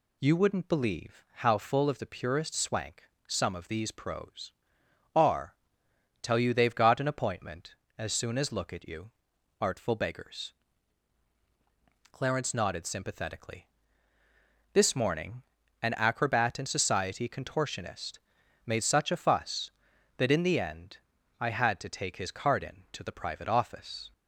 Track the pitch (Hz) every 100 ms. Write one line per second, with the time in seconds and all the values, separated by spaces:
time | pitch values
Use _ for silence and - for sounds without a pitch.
0 | _ _ 135 170 196 190 - 160 120 78
1 | - - _ - 120 107 - 135 143 127
2 | - - 127 139 160 - - 101 69 -
3 | _ _ _ - 117 90 - 110 110 -
4 | - 78 - - - _ _ _ _ _
5 | _ 160 151 73 71 _ _ _ _ _
6 | _ _ - 120 123 120 120 - 113 123
7 | 143 - 113 90 78 80 - _ _ -
8 | 110 - 117 120 143 104 87 90 - 80
9 | 104 _ _ _ _ _ 98 90 - 110
10 | 90 - - - - _ _ _ _ _
11 | _ _ _ _ _ _ _ _ _ _
12 | _ - 131 131 123 120 104 87 - 101
13 | 95 - 80 78 - 87 _ _ _ _
14 | _ _ _ _ _ _ _ - 208 135
15 | 107 80 82 123 _ _ _ _ 117 117
16 | 110 - 143 123 120 - 135 - - 101
17 | 95 - 120 - 131 - 147 - 85 -
18 | - - _ _ _ _ - 113 - 151
19 | - 175 - 117 - - - _ _ _
20 | _ - 127 151 180 147 82 80 90 -
21 | _ _ _ _ 117 107 120 101 95 -
22 | 95 - 92 - 143 117 80 - _ -
23 | - - 85 78 73 120 117 - - -
24 | - _